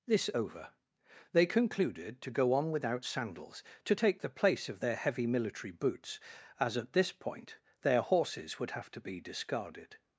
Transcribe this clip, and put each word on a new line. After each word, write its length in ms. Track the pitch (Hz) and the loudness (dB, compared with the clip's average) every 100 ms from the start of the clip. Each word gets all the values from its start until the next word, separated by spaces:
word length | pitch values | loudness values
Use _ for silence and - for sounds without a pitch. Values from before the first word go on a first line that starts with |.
| - | 4
This 220 | 220 - | 2 4
over, 380 | 123 98 82 - _ _ _ _ - - | -2 -2 -6 -16 _ _ _ _ -20 2
they 120 | 170 | 4
concluded 760 | 175 226 233 - 156 85 87 123 | 6 4 2 2 0 0 -10 -10
to 100 | - | -4
go 220 | 120 127 | 2 4
on 180 | 131 160 | 4 2
without 340 | 156 127 123 | -2 -2 -2
sandals 600 | - - 113 87 78 - - - | -4 -4 -4 -8 -14 -16 -20 -16
to 100 | - | -2
take 280 | 202 220 180 | 4 4 2
the 80 | 139 | -6
place 400 | - 202 131 - | 2 2 2 -4
of 120 | 95 | -4
their 140 | 123 | -2
heavy 320 | 113 151 127 117 | 0 -2 0 0
military 440 | 123 110 - 104 | 2 0 -6 -12
boots, 480 | 87 135 - - - - - - - | 0 -2 -2 -12 -14 -14 -20 -20 -2
as 180 | 123 117 | -2 -2
at 160 | - | 0
this 200 | 180 180 | 0 0
point 440 | - - - - - _ _ | -4 -8 -8 -16 -20 _ _
their 180 | 147 123 | 2 2
horses 580 | - 180 160 - 78 - | 4 2 2 -4 -10 -6
would 120 | 120 | -6
have 200 | 123 - | -6 -10
to 100 | 123 | -12
be 200 | 101 90 | -8 -8
discarded. 760 | 80 - - 123 92 78 80 - _ | -8 -10 -4 -4 -4 -14 -20 -20 _